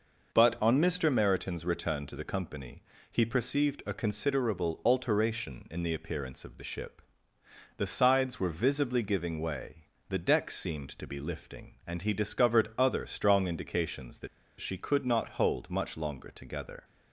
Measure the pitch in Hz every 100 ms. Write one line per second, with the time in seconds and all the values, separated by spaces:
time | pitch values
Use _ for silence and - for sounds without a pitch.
0 | _ _ _ - 117 110 110 131 175 170
1 | 160 123 101 92 - 85 85 85 - 73
2 | 73 71 78 98 82 73 64 - _ -
3 | - - 113 123 - 139 147 139 - -
4 | 107 - 143 135 120 92 85 82 113 127
5 | 123 104 113 113 - 60 - 87 85 80
6 | - 78 65 65 71 65 67 - 57 -
7 | _ _ _ _ _ - - - 101 -
8 | 127 135 131 - 92 82 120 139 131 123
9 | 101 98 82 80 80 69 55 - _ _
10 | _ 95 95 151 - - 92 76 67 -
11 | 71 69 76 82 - 58 53 - - 87
12 | 98 101 104 - 123 117 - - 131 95
13 | 62 - 101 98 92 85 82 90 82 -
14 | 60 - - _ _ - - 92 - 143
15 | 127 117 - - 98 65 - 90 - -
16 | 78 69 - - - 73 69 50 _ _
17 | _